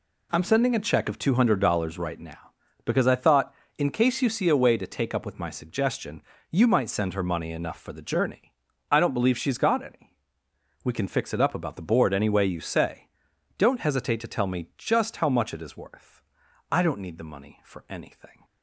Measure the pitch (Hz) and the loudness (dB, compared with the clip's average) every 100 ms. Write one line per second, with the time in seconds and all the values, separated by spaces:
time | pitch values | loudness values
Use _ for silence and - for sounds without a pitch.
0 | _ _ _ 175 180 220 247 240 - 117 | _ _ _ -2 2 4 4 0 0 0
1 | 107 107 139 123 120 98 95 85 82 85 | 0 -2 0 2 4 4 4 2 -2 -4
2 | 80 - 82 - - _ _ _ - 117 | -8 -8 -14 -18 -20 _ _ _ -2 2
3 | 123 127 165 143 - _ _ - 143 147 | 2 4 4 4 2 _ _ -4 -2 2
4 | 254 240 240 - 175 143 123 113 92 - | 0 2 -2 0 2 4 4 2 -2 -4
5 | 117 107 107 - 85 - 80 - 135 - | -4 -4 -6 -8 -8 -8 -8 -2 -2 -2
6 | 76 80 _ - _ 165 233 175 113 - | -10 -12 _ -20 _ 2 4 4 0 -2
7 | 95 92 90 85 82 82 85 - - 78 | -2 -2 -2 -2 -2 -6 -6 -8 -12 -12
8 | 78 170 175 - _ _ _ _ _ 147 | -4 -2 -2 -6 _ _ _ _ _ 2
9 | 170 127 127 123 139 123 147 247 - - | 2 2 2 2 -2 0 0 0 -6 -18
10 | - _ _ _ _ _ _ _ 127 120 | -20 _ _ _ _ _ _ _ -4 -2
11 | 98 127 - 107 139 92 80 76 80 120 | -2 -2 -2 0 0 -2 -8 -10 0 2
12 | 107 98 107 104 98 85 - 160 117 80 | 4 2 2 2 2 -2 -4 -2 -2 -4
13 | _ _ _ _ _ - 214 262 156 135 | _ _ _ _ _ 0 0 2 -2 -2
14 | - - 110 - 95 90 85 _ - 226 | -2 -4 -4 -2 -2 -2 -6 _ -2 0
15 | 220 - 156 127 107 78 78 - - - | 0 -2 0 2 -2 -6 -10 -12 -16 -18
16 | _ _ _ _ _ _ _ 160 175 104 | _ _ _ _ _ _ _ 0 0 -2
17 | 92 80 80 73 69 - _ - _ 92 | -8 -10 -12 -14 -16 -20 _ -20 _ -10
18 | - _ - _ _ _ | -10 _ -20 _ _ _